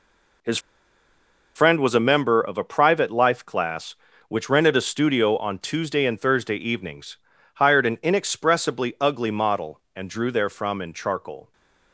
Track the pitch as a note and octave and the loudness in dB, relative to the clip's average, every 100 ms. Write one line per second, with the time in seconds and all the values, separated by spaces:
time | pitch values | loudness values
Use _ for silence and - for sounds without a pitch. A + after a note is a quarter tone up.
0 | _ _ _ _ - A2+ - _ _ _ | _ _ _ _ -4 -4 -6 _ _ _
1 | _ _ _ _ _ - D#3 E3 C3+ A#2 | _ _ _ _ _ 4 4 6 4 4
2 | A#2 D3 B2+ A2+ - G2+ F#2+ - D3+ E3 | 4 2 4 2 2 -6 -4 4 4 4
3 | A#2 A#2 B2 B2 - G2 E2 D#2+ - - | 0 2 2 0 -4 -4 -2 -6 -12 -18
4 | _ _ _ A2 - C#3+ D#3+ C#3 - - | _ _ _ -6 0 4 4 2 -2 0
5 | D3+ C3 G#2+ A2 G#2 F#2+ - D#3 D#3 D3 | 0 2 2 0 -4 -8 -6 -6 -2 0
6 | C3+ A2+ C3 C3 A2+ G#2+ A2+ A#2 F2+ C#2+ | -2 0 0 0 -2 -6 -4 -6 -8 -14
7 | - - _ _ _ - C#3 C#3+ A#2+ A2+ | -18 -20 _ _ _ 0 2 4 2 -2
8 | D#3+ G3 - - D#3 E3+ - B2 B2 - | -2 -2 -2 -2 0 0 -2 -4 -6 -2
9 | C#3 B2+ A#2 G#2+ G#2+ G2+ D#2 D#2 _ F#2+ | -2 0 -4 0 0 -2 -6 -14 _ -14
10 | F#2+ A2 B2 A#2+ G2+ - G#2 G2+ E2+ D#2+ | -10 -6 -2 0 -2 -4 -6 -6 -8 -8
11 | G#2+ F#2+ - C#2 - _ _ _ _ | -6 -6 -8 -16 -18 _ _ _ _